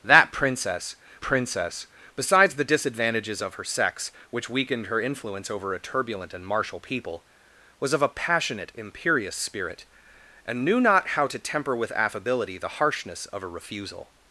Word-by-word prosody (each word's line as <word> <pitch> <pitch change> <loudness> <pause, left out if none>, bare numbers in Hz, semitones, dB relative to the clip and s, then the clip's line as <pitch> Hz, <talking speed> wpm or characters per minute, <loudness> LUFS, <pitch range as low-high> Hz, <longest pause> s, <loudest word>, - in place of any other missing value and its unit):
That - - +10
princess 130 -3 -1 0.3
princess, 130 -3 -1 0.3
besides 190 +8 +7
the 145 - +1
disadvantages 115 -8 +1
of - - -5
her - - -9
sex, - - 0 0.2
which 120 -1 -5
weakened 130 -3 -1
her 115 0 +1
influence 110 -8 -5
over 100 -1 -4
a - - -5
turbulent 115 -9 -4
and 90 - -12
martial 105 +3 -2
people, 120 -10 -7 0.6
was 140 - -1
of 155 - +2
a 140 - +6
passionate, 170 +2 0
imperious - - -1
spirit, - - -5 0.6
and 120 +3 -4
knew 235 - +4
not 205 -6 +6
how 145 -2 +2
to 130 - -6
temper 145 -4 -2
with 115 - -3
affability 110 -2 -1
the - - -6
harshness - - -1
of 100 - -10
a 95 - -7
refusal. 95 +2 -11
120 Hz, 160 wpm, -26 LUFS, 105-140 Hz, 0.6 s, That